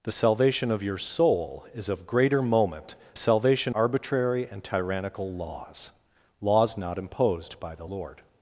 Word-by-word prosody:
The 110 - -5
salvation 125 +3 +3
of 110 -2 -1
your 100 -1 -4
soul 165 - +1
is 110 -3 -8
of 95 -3 -5
greater 135 +3 +3
moment 110 -10 0 0.2
salvation 125 +2 +3
arbitrary 125 +1 0
and 100 -1 -13
tyrannical 95 +1 -4
laws, 85 -3 -10 0.5
laws 110 +2 +3
not 90 -1 -6
imposed 95 -3 -2
by 80 - -10
the 80 0 -15
Lord." 95 +2 -10
105 Hz, 145 wpm, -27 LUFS, 95-125 Hz, 0.5 s, salvation